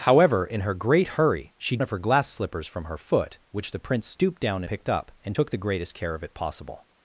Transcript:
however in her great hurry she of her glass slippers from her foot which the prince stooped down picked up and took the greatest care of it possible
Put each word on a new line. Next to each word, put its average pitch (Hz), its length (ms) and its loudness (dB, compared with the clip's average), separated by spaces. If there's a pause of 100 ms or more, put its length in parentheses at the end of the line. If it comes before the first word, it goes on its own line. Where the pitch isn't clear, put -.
however 131 460 6
in 107 140 -2
her 98 120 0
great 123 360 2
hurry 110 500 0
she - 200 -2
of 127 100 0
her 98 100 -4
glass 123 280 2
slippers 90 380 -4
from 82 200 -8
her 80 120 -8
foot - 400 -2 (140)
which 101 180 -6
the 101 80 -8
prince 120 300 -2
stooped - 340 0
down 95 240 -2
picked 101 220 -6
up 95 240 -2 (100)
and 104 140 -6
took 147 160 0
the 120 80 -4
greatest 95 380 -2
care 85 180 -4
of 80 100 -8
it - 120 -14
possible 76 500 -8 (200)